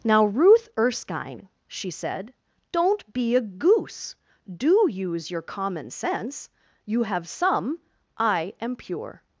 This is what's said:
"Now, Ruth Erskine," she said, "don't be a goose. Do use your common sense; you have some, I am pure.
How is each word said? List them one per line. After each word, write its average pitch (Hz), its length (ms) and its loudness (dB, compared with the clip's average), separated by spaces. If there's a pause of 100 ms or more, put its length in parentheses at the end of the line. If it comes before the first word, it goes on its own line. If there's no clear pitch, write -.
"Now, 214 220 6
Ruth 330 420 6 (120)
Erskine," 170 680 -4 (200)
she - 240 -8
said, 165 420 -8 (380)
"don't 359 420 0
be 240 220 0
a 254 60 4
goose. 214 760 0 (360)
Do 330 380 4
use 180 400 -4
your 170 140 -6
common 175 480 -6
sense; - 580 -6 (360)
you 226 180 0
have 185 260 -4
some, 285 480 -2 (400)
I 196 420 0
am 240 180 -6
pure. 156 440 -8 (180)